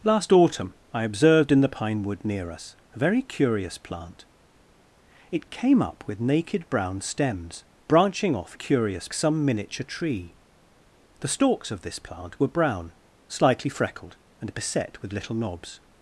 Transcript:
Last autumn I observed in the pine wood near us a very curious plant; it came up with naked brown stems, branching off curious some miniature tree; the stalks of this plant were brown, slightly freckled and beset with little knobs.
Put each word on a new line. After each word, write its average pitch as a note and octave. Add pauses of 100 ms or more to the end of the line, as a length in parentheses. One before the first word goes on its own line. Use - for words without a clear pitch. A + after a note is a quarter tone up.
Last G#3+
autumn E3 (180)
I A2+
observed D3
in C#3
the C3+
pine A2
wood G2+
near G2
us - (200)
a A#2
very F#3+
curious A2
plant; F2 (1040)
it -
came C4
up G#2
with G2+
naked D#3
brown F#2+
stems, F#2+ (220)
branching F3+
off -
curious G#2+
some D#3
miniature B2
tree; G2+ (840)
the -
stalks -
of G2+
this -
plant E2+
were C#3
brown, A#2+ (320)
slightly C#3
freckled - (240)
and G#2+
beset -
with F#2+
little G2+
knobs. G#2 (220)